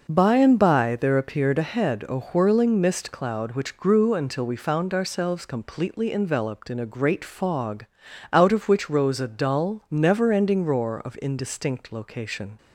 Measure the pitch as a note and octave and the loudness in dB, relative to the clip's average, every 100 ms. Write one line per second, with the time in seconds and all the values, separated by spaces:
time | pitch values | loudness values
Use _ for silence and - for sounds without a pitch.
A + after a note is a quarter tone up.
0 | - D#3+ G3 B3 C4+ A#3+ G3 C#3+ A#2 A#2+ | 0 2 4 6 6 6 6 4 2 0
1 | C3+ C3+ C3+ D3+ C3+ C#3 D#3 A#3+ F#3 A2+ | 2 0 0 -2 0 0 -2 -2 -2 -2
2 | - B2+ - F3 F#3+ A3 A#3+ G#3+ F3+ F#3 | -6 -8 -2 2 2 4 2 2 0 -2
3 | - - B2+ A2 A2+ A#2+ C3 - F3+ G#3+ | -10 -8 -6 -4 -6 -6 -8 -2 2 4
4 | A3 G3 C3+ - A#2+ B2 - D3+ F3+ F#3 | 4 0 -2 -4 -4 -4 -2 -2 -2 -4
5 | F#3 - F3 F3 - B2 - - F3+ - | -4 -4 -4 -4 -8 -10 -10 -6 -6 -4
6 | A3+ G#3 G3 C#3 A2 G#2+ - A#2+ A2+ B2 | -4 -2 -2 -2 -2 -8 -8 -8 -8 -2
7 | C#3 F#3+ - - F#3 D#3 A2+ G#2+ - _ | -2 -2 -8 -6 -4 -2 -4 -8 -14 _
8 | - - - E3 F#3 G#3+ - G3+ - D3 | -20 -20 0 4 6 4 2 0 2 0
9 | C3+ B2+ B2+ G#2+ C3+ C#3 F3 G#3+ _ D3+ | 0 -2 -6 -2 -2 0 -2 -6 _ 0
10 | D#3+ G#3 A#3 G3+ G3+ F#3+ E3 C3 A2+ A2 | 2 4 2 2 2 0 0 0 -2 -6
11 | C3 - C#3 C3+ C3 - D3 B2+ - A2+ | -10 -8 -6 -6 -6 -6 -6 -6 -8 -12
12 | G#2+ A#2+ A2 - G2 G#2+ _ | -10 -12 -10 -10 -10 -14 _